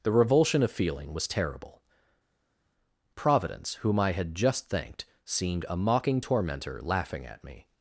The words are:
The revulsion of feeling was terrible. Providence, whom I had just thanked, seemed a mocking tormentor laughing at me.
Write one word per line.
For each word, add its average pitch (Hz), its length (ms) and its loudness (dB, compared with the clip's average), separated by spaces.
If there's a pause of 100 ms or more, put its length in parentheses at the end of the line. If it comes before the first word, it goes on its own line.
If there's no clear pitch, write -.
The 110 80 2
revulsion 131 520 6
of 113 80 2
feeling 73 420 -2
was 80 140 -4
terrible. - 540 -4 (1300)
Providence, 95 600 0
whom 104 240 0
I 98 120 2
had 82 240 -4
just 120 340 0
thanked, - 360 -6 (200)
seemed 90 420 -2
a 87 100 -4
mocking 120 440 2
tormentor 71 640 -2
laughing 80 440 -4
at 57 180 -16
me. 69 240 -18 (120)